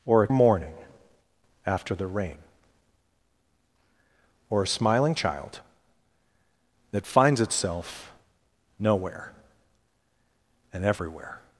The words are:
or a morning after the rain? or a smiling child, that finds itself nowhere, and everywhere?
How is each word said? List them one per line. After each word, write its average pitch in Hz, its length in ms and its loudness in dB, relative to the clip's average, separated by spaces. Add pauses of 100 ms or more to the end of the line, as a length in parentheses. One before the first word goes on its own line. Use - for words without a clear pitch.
or 113 180 6
a 101 60 2
morning 107 440 4 (920)
after 95 280 -4
the 95 120 -6
rain? 92 300 -6 (2250)
or 104 120 2
a 95 60 -2
smiling 123 460 2
child, 73 460 -6 (1300)
that 101 140 -4
finds 135 340 4
itself - 760 -4 (640)
nowhere, 101 540 -2 (1400)
and 92 120 -6
everywhere? 85 560 -4 (200)